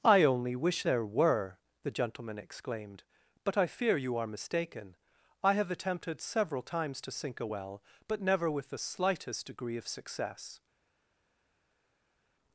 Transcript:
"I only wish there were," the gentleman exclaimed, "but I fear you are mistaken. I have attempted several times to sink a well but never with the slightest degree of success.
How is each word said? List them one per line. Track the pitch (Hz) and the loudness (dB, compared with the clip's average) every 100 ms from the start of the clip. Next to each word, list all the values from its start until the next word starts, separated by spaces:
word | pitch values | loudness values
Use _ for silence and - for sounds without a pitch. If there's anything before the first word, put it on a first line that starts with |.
"I | 240 202 | 10 10
only | 147 127 123 | 8 6 0
wish | 123 165 - | 0 0 2
there | 180 127 | 2 2
were," | 107 110 165 117 95 - _ _ | 2 4 6 4 0 -8 _ _
the | - | -8
gentleman | 110 117 - 117 107 | -2 -4 -4 -10 -10
exclaimed, | 87 - - 113 104 98 _ _ _ _ | -12 -10 -6 -6 -8 -16 _ _ _ _
"but | - 208 | -2 0
I | 180 | 0
fear | - 240 160 | 0 2 2
you | 127 | 2
are | 117 113 | 0 -2
mistaken. | 107 - 170 170 117 101 87 _ _ _ _ | -6 -4 -4 -4 -10 -14 -20 _ _ _ _
I | 190 | 2
have | 202 180 | 2 0
attempted | 175 190 180 - 160 | -2 -2 -2 -4 -8
several | - 226 185 135 | -4 -2 0 -2
times | - 170 151 131 | -2 -4 -2 -4
to | - | -8
sink | - 139 - | -8 -8 -6
a | |
well | 113 104 98 98 _ - - | -4 -4 -6 -10 _ -20 -6
but | 220 | -2
never | 185 190 165 | 2 2 2
with | 147 - | -2 -6
the | 135 | -8
slightest | - - 185 175 - 113 - | -8 0 0 0 -6 -8 -10
degree | 117 120 117 | -8 -6 -6
of | - | -6
success. | - - - 104 - - - _ _ _ _ _ _ _ _ _ _ _ _ _ _ _ _ _ _ _ | -12 -10 -6 -6 -6 -16 -18 _ _ _ _ _ _ _ _ _ _ _ _ _ _ _ _ _ _ _